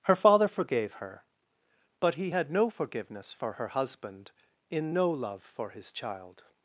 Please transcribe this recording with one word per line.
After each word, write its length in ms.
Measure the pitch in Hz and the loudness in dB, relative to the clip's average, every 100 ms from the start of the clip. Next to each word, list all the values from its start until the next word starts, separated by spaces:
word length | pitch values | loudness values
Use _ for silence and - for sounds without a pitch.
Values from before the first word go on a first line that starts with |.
Her 120 | - | 4
father 320 | 180 214 208 208 | 8 8 8 4
forgave 460 | - 160 123 107 | 0 -2 0 -2
her, 300 | - 98 95 _ _ _ _ _ _ _ _ | -8 -12 -12 _ _ _ _ _ _ _ _
but 160 | 170 | 0
he 160 | 151 185 | 0 -2
had 220 | 180 143 | -2 0
no 180 | 180 226 | 0 0
forgiveness 680 | - 143 117 101 104 - - | 0 -6 -6 -8 -12 -12 -6
for 160 | 120 | -6
her 160 | - 110 | -4 -4
husband 600 | 131 135 - 104 98 101 _ _ _ _ | -2 -4 -6 -12 -14 -20 _ _ _ _
in 240 | 160 156 | -4 -2
no 160 | 175 180 | 0 0
love 320 | 151 113 98 | 0 -6 -8
for 260 | - - 104 | -14 -8 -8
his 220 | - 95 | -8 -14
child. 540 | - 117 95 92 90 _ _ | -10 -8 -8 -12 -20 _ _